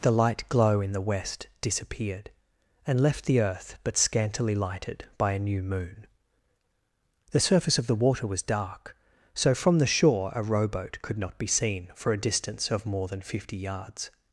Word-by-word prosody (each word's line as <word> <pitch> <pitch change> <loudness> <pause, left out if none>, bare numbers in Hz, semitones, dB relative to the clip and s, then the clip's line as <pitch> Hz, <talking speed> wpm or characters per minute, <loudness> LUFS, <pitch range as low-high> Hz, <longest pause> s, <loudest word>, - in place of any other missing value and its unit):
The 125 - +5
light 115 0 +2
glow 110 -5 +4
in 100 0 -4
the 95 - -3
west 95 -2 -4 0.2
disappeared 100 -2 -4 0.6
and 135 -3 +2
left 145 +2 +2
the 130 -3 +4
earth 95 -4 -3
but - - -3
scantily 110 -1 +2
lighted 95 -1 -5
by 100 -2 +1
a 100 - -2
new 100 -1 -2
moon. 95 +2 -7 1.2
The - - +3
surface 175 -5 +5
of 140 -5 -2
the 120 - +3
water 125 +1 +2
was 95 -4 -2
dark, 105 -1 -5 0.4
so 130 - +4
from 170 +6 +4
the 145 - +5
shore 95 -3 +4
a 120 - -3
rowboat 105 -3 -2
could 115 - -6
not 95 -4 -6
be 115 - -5
seen 95 -4 +1
for 115 - 0
a - - -1
distance 100 - -1
of 110 0 -2
more 95 -3 -4
than 95 0 -8
fifty 105 +1 -8
yards. 95 0 -8
105 Hz, 180 wpm, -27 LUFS, 95-115 Hz, 1.2 s, The